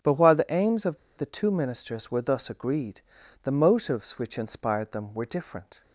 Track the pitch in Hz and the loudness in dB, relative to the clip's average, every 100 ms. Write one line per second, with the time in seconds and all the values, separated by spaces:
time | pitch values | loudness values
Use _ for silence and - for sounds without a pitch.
0 | - 143 165 156 - 170 214 226 190 160 | 2 6 8 8 2 0 0 0 -2 -6
1 | _ - 220 - 208 185 131 120 - 113 | _ -10 -8 -2 -2 0 -2 -4 -6 -8
2 | - 123 120 135 - 104 123 151 113 - | -4 -4 0 -2 -2 -4 -2 -2 -4 -10
3 | _ - - _ 135 143 156 233 - 120 | _ -20 -20 _ -2 4 4 4 0 -6
4 | - - 117 - 110 - 117 107 107 107 | -6 -8 -8 -6 -6 -4 -2 -2 -4 -8
5 | 104 107 117 180 - 87 87 - _ | -8 -8 -6 -8 -8 -14 -16 -20 _